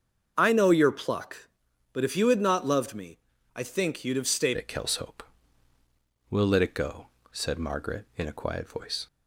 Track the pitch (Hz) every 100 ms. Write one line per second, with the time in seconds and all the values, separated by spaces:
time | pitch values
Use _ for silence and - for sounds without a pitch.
0 | _ _ _ - 196 226 190 165 147 139
1 | - 101 - - - _ _ _ _ 131
2 | 131 175 226 240 202 185 135 143 120 107
3 | 87 80 _ _ _ - 127 - 180 143
4 | 123 131 127 - 139 120 - - - -
5 | - - - _ _ _ _ _ _ _
6 | _ _ _ 104 101 98 90 - 73 85
7 | - _ _ - - 76 78 71 - -
8 | - - 80 - - - - - - -
9 | - _